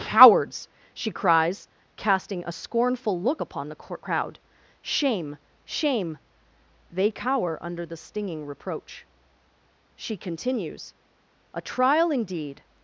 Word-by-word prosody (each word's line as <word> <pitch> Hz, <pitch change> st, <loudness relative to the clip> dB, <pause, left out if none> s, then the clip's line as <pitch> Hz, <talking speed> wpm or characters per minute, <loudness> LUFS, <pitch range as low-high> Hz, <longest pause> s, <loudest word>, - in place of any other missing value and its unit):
cowards!" 230 Hz, +1 st, +8 dB, 0.3 s
she 220 Hz, -, -4 dB
cries, 170 Hz, 0 st, +2 dB, 0.3 s
casting 195 Hz, -3 st, 0 dB
a 170 Hz, -, -5 dB
scornful 235 Hz, +1 st, -1 dB
look 270 Hz, -, 0 dB
upon -, -, -6 dB
the -, -, -9 dB
crowd. -, -, -4 dB, 0.4 s
"Shame! 180 Hz, -, 0 dB, 0.3 s
shame!" 215 Hz, -, -1 dB, 0.7 s
They 190 Hz, +5 st, +2 dB
cower 225 Hz, -8 st, -1 dB
under 170 Hz, 0 st, -6 dB
the 165 Hz, 0 st, -10 dB
stinging 170 Hz, -4 st, -6 dB
reproach. 145 Hz, -1 st, -9 dB, 0.9 s
She 220 Hz, -, -6 dB
continues: 205 Hz, +9 st, -5 dB, 0.6 s
"A -, -, -5 dB
trial 295 Hz, +7 st, +3 dB
indeed! 175 Hz, -, -4 dB
200 Hz, 105 wpm, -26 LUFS, 170-250 Hz, 0.9 s, cowards